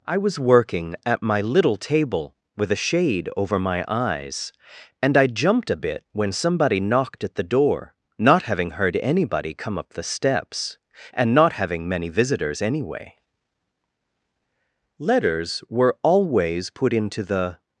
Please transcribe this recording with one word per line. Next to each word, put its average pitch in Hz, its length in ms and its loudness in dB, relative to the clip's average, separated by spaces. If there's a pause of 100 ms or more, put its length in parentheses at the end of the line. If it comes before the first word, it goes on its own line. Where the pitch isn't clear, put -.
I 170 100 -2
was 202 220 -2
working 113 560 2 (100)
at 117 160 0
my 107 200 0
little 120 360 2
table, 113 560 -2 (240)
with 101 140 -2
a 101 120 0
shade 139 540 0
over 101 220 0
my 92 280 -2
eyes; 85 640 -4 (480)
and 135 160 2
I 135 120 6
jumped 170 420 0
a 98 60 2
bit 78 360 -6
when 104 200 -2
somebody 151 480 0
knocked 117 440 -2
at 101 120 -8
the 98 80 -2
door 113 500 0 (240)
not 143 260 6
having 87 280 -2
heard 92 240 0
anybody 107 580 0
come 101 240 -6
up - 160 -10
the 85 100 -8
steps, - 760 -4 (340)
and 120 220 2
not 160 180 6
having 85 340 -2
many 85 220 -2
visitors 85 540 -2
anyway. 107 500 -6 (1800)
(Letters 98 720 -2
were 123 300 2
always 113 720 2
put 127 220 -2
into 107 280 -2
the 92 380 -2 (220)